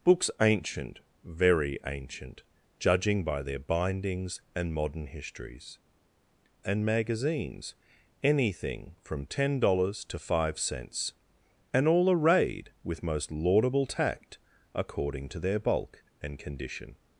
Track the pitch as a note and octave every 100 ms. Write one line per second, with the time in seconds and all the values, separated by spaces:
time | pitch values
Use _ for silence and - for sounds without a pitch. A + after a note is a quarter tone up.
0 | - F3+ - - A2 G#2 D#2 - B1 -
1 | _ _ - E2 F2+ E2+ D2 C#2 C2+ C#2
2 | C2 - B1+ - _ _ _ _ F#2 F#2
3 | G#2 G#2 D#2+ C#2+ C#2 C#2 C#2+ E2 F#2 F#2+
4 | G2 F#2 F#2 - _ F2+ F2 D#2 D2+ D#2
5 | D2 D#2 - - A1+ A#1+ - - _ _
6 | _ _ _ _ _ _ - G#2 G#2+ A2+
7 | A2 A2+ C#3 D#3+ D2 G1+ - - _ _
8 | _ _ C#3 D3 A#2 F2+ C#2+ A1+ G1+ -
9 | - D2+ C#2 - C#3 C#3 A2 F#2 F#2 G#2
10 | - E2 - E2+ D#2+ D#2 - C2 A#1 -
11 | - _ _ _ _ _ _ C3 D3+ F3
12 | F#3 F3 D#3 F3+ C#2 G1+ - _ E2 E2
13 | E2 D#2 - D#2 E2+ G2+ B2 C3+ C3+ -
14 | C#3 - _ - _ _ _ - - -
15 | C#2+ C#2 C#2 F2 F2+ G#2 A#2+ D#2 G1+ -
16 | _ _ D2 C#2+ - C#2 C2+ - A1 A#1
17 | _